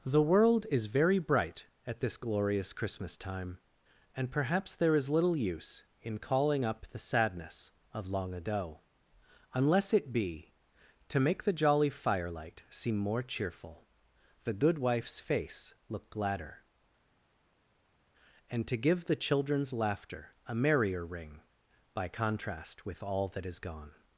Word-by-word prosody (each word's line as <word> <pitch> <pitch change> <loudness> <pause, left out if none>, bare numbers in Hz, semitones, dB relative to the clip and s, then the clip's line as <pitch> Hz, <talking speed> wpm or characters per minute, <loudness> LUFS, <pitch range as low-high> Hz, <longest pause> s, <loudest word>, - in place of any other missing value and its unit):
The 150 +3 +6
world 220 +7 +6
is 120 -6 +2
very 160 - +5
bright 165 - +1 0.2
at - - -6
this - - -1
glorious 100 -4 0
Christmas - - -4
time, 95 -1 -8 0.6
and 130 -1 -2
perhaps 165 +7 0
there 160 -2 +4
is 145 -2 +2
little 170 +2 +4
use 95 - -3 0.2
in 115 -2 -6
calling 135 +2 +2
up 110 0 -4
the - - -10
sadness 100 -9 0 0.2
of 110 -3 -7
long 95 -1 -3
ago, 90 -2 -4 0.7
unless 170 +11 +4
it 185 - +4
be 90 -10 -3 0.6
to 140 - +2
make 150 +8 +2
the 205 - +3
jolly 150 -2 +5
firelight 85 -8 -3
seem 115 -3 -2
more 105 +4 0
cheerful, 125 0 -7 0.6
the - - -2
good 155 - +3
wife's 120 -2 0
face - - -3
look - - -8
gladder, 100 -2 -4 1.9
and 115 -2 -2
to 125 - +1
give 170 +8 +2
the 160 -4 +3
children's 140 -1 +1
laughter 105 -3 -3 0.2
a 120 - -6
merrier 115 - +3
ring, 80 -3 -11 0.5
by 90 - -3
contrast 110 +3 -4
with - - -9
all 100 0 -1
that 95 0 -8
is 90 0 -5
gone. 75 -4 -10
115 Hz, 140 wpm, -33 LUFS, 95-145 Hz, 1.9 s, The